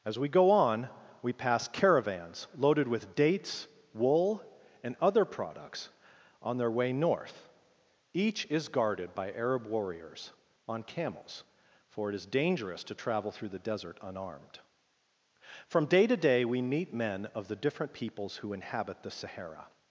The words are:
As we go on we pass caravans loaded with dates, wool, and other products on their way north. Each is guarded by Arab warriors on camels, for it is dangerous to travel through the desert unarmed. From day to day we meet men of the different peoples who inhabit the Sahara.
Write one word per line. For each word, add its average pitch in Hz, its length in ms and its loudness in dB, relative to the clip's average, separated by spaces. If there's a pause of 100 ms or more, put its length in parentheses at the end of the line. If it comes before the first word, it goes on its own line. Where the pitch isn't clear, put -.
As 107 140 -4
we 139 120 -2
go 185 200 6
on 127 400 4 (320)
we 123 120 -2
pass 120 340 2
caravans 101 800 2 (100)
loaded 143 300 4
with 110 260 -2
dates, 165 540 2 (260)
wool, 165 500 2 (380)
and - 180 -8
other 196 240 4
products - 640 -8 (520)
on 123 160 -4
their 120 140 2
way 123 200 2
north. 135 560 -2 (640)
Each 208 380 -2
is 151 200 -2
guarded 101 440 0
by 98 180 -6
Arab 120 360 -2
warriors 90 640 -6 (360)
on 113 140 -6
camels, - 600 -8 (440)
for 104 220 -6
it 101 60 -4
is 92 100 -8
dangerous 120 600 -2
to - 100 -10
travel 107 360 -2
through 107 180 -10
the 92 100 -10
desert 95 420 -6
unarmed. 95 600 -12 (1040)
From 160 180 2
day 185 220 6
to 233 100 4
day 131 260 4
we 120 160 0
meet 135 320 -2
men 107 440 -4
of 101 140 -6
the 104 60 -2
different 143 380 -4
peoples 104 460 -8
who 101 180 -8
inhabit 98 480 -6
the 98 100 -10
Sahara. 90 580 -12 (220)